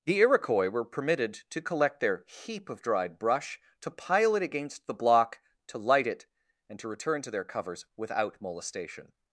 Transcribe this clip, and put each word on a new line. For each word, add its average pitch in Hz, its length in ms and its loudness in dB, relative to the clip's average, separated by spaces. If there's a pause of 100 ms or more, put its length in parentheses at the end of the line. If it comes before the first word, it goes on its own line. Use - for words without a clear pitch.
The 190 140 2
Iroquois 135 500 4
were 117 160 -2
permitted 139 480 -2 (180)
to 160 100 -8
collect 147 380 0
their 98 280 0
heap - 420 -12
of 120 120 -10
dried 92 380 -2
brush, 120 400 -2 (220)
to - 100 -8
pile 214 440 0
it 202 60 0
against 147 460 -8
the 131 60 -6
block, 117 460 4 (280)
to - 100 -12
light 120 300 4
it, - 180 -6 (440)
and 104 100 -16
to - 80 -12
return 143 360 -4
to 123 80 -10
their 101 120 -4
covers 90 420 -8 (120)
without 110 440 -4
molestation. 85 720 -10 (200)